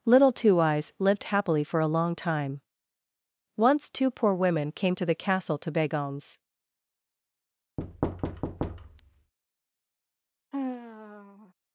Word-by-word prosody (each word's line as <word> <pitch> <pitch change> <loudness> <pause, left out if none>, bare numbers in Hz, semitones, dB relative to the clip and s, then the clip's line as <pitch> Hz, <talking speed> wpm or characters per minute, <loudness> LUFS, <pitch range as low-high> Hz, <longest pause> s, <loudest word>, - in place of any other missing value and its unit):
Little 260 +3 +8
Two 210 -7 +4
eyes 155 -2 +1
lived 195 +1 +2
happily 185 -7 +1
for 160 +2 -2
a 160 - +2
long 165 +2 0
time. 145 -5 -3 0.9
Once 265 +7 +4
two 265 0 0
poor 220 -5 +1
women 175 -5 0
came 180 +2 -1
to 180 - -2
the 170 - +2
castle 180 -3 -2
to 160 - -6
beg 155 -1 0
alms. 140 -1 -5
170 Hz, 100 wpm, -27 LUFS, 155-200 Hz, 0.9 s, Little